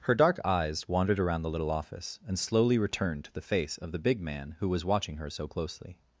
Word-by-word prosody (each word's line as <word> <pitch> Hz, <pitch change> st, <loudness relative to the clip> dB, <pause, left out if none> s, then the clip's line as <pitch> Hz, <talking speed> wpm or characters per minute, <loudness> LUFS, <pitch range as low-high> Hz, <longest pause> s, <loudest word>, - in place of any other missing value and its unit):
Her 125 Hz, -, +5 dB
dark 165 Hz, +6 st, +6 dB
eyes 85 Hz, -4 st, +1 dB
wandered 95 Hz, +3 st, +2 dB
around 85 Hz, -3 st, +1 dB
the 80 Hz, -, -2 dB
little 80 Hz, -1 st, -2 dB
office, 80 Hz, 0 st, -5 dB
and 95 Hz, -1 st, -2 dB
slowly 115 Hz, +4 st, +4 dB
returned 95 Hz, -7 st, -1 dB
to -, -, -17 dB
the -, -, -6 dB
face -, -, -1 dB
of 85 Hz, -, -10 dB
the 90 Hz, -, -4 dB
big 125 Hz, +7 st, +2 dB
man 75 Hz, -2 st, -7 dB
who 100 Hz, -, 0 dB
was 90 Hz, -2 st, 0 dB
watching 95 Hz, -5 st, 0 dB
her 75 Hz, -1 st, -7 dB
so -, -, -6 dB
closely. 90 Hz, -1 st, -7 dB
90 Hz, 230 wpm, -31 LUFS, 80-100 Hz, -, dark